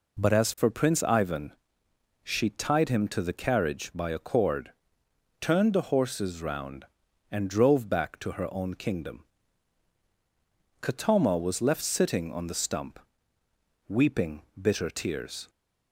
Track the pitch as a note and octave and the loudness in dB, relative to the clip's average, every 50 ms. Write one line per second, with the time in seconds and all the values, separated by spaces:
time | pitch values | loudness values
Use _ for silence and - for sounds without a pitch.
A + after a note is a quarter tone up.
0 | _ _ _ G2+ G2 G#2 G#2 G#2+ A2+ - - - - A2+ - - D3+ D#3 E3 - | _ _ _ 0 2 4 6 6 4 2 0 2 2 2 2 2 2 2 2 2
1 | - - A2+ A2+ G2+ F2+ E2 D2 D2 C#2+ - _ _ _ _ _ _ _ _ _ | 2 2 2 2 2 0 -2 -6 -6 -10 -14 _ _ _ _ _ _ _ _ _
2 | _ _ _ _ _ - - - A#2 G#2 - - - - D3 D#3 D#3+ D3+ B2+ G#2+ | _ _ _ _ _ -6 -4 -2 -2 -2 -2 -4 -2 2 2 2 2 2 2 0
3 | G#2 G2+ - A2 F2+ F2 F2 - - C3+ B2+ A2+ F2 D2+ D2 - - - - E2+ | 0 0 -2 -4 -4 -4 -6 -2 -2 0 2 2 2 0 -2 -4 -10 -10 -8 -6
4 | E2+ E2 D#2+ - _ - - B2 G#2 E2+ D2 C#2+ C2 - _ _ _ _ _ _ | -4 -4 -6 -6 _ 0 2 2 4 2 0 -2 -6 -12 _ _ _ _ _ _
5 | _ _ _ _ _ _ _ _ - - D#3+ F#3 G#3 A3+ G3 F#3+ - - C#3+ C3+ | _ _ _ _ _ _ _ _ 0 2 2 4 4 4 2 0 0 0 0 0
6 | C3 B2+ - - G#2 F#2 F2 E2 E2 D#2 C#2+ C#2+ C#2 C2+ C2+ C2+ - _ _ _ | 0 -2 -4 -6 -6 -6 -6 -6 -6 -6 -6 -6 -8 -10 -12 -14 -18 _ _ _
7 | _ _ _ _ _ _ - G#2 G2+ F#2+ F#2+ G#2+ A#2+ C3+ D3 C3+ A2+ G2 F#2+ E2+ | _ _ _ _ _ _ -4 -4 -4 -2 4 4 6 6 6 4 2 -2 -2 -2
8 | D#2 - - _ - G2+ - - F#2 - - F#2+ F#2 F#2 F2+ _ - A#2 G2 E2+ | -2 -4 -8 _ -10 -8 -6 -4 -6 -4 -4 -4 -4 -4 -6 _ -6 -4 -4 -4
9 | C#2 - A#1 - - _ _ _ _ _ _ _ _ _ _ _ _ _ _ _ | -6 -10 -14 -14 -20 _ _ _ _ _ _ _ _ _ _ _ _ _ _ _
10 | _ _ _ _ _ _ _ _ _ _ _ _ _ _ _ _ - - C3 - | _ _ _ _ _ _ _ _ _ _ _ _ _ _ _ _ -4 -4 -4 0
11 | - - G#3+ G3+ D#3 G2+ F2+ E2+ E2+ F2+ F2+ - A#2 C3 D#3+ - - - - - | 2 4 4 6 6 4 2 2 0 -2 -2 0 0 0 0 0 -4 -6 0 0
12 | F#3+ - - F#2 E2 E2 - E2+ F2 E2 F2 - - - - D#2+ C#2 C2+ - - | 0 0 0 -4 -4 -4 -6 -6 -6 -6 -4 -6 -4 -4 -4 -6 -6 -10 -14 -20
13 | _ _ _ _ _ _ _ _ _ _ _ _ _ _ _ _ _ - G2 A#2 | _ _ _ _ _ _ _ _ _ _ _ _ _ _ _ _ _ -4 0 2
14 | C#3+ D3 - - F2+ D#2+ D2+ D2+ - _ _ F#2+ F#2+ G#2 G2+ - F2 D#2+ - - | 2 2 2 0 -2 -2 -4 -12 -16 _ _ 0 0 0 2 2 -2 -6 -6 -4
15 | - F2+ D#2 C2+ A#1+ - - - - _ _ _ _ _ _ _ _ _ | -4 -4 -4 -4 -8 -10 -12 -14 -14 _ _ _ _ _ _ _ _ _